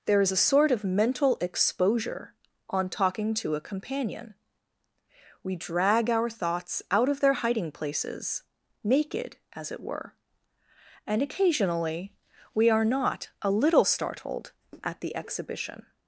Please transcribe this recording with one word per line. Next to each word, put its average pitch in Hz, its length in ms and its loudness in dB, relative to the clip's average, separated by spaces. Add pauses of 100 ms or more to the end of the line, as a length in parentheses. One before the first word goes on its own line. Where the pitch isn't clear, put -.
There 202 160 4
is 190 100 2
a 190 60 -2
sort 285 340 4
of 226 120 0
mental 226 580 2
exposure - 920 -2 (360)
on 185 200 -2
talking 208 460 0
to 156 200 -2
a 151 60 -4
companion; 208 720 -6 (1080)
we 190 120 -4
drag 196 540 2
our 233 200 2
thoughts 170 600 -4
out 226 180 4
of 277 120 0
their 277 140 4
hiding 233 380 0
places, - 720 -6 (400)
naked 285 540 0 (160)
as 156 180 -8
it - 80 -8
were, - 360 -8 (920)
and 214 160 0
occasionally 180 920 0 (400)
we 226 160 4
are 220 160 4
not 247 440 0 (120)
a 196 100 0
little 240 360 6
startled - 680 -4 (300)
at 170 180 -6
the 165 140 -6
exhibition. - 720 -8 (220)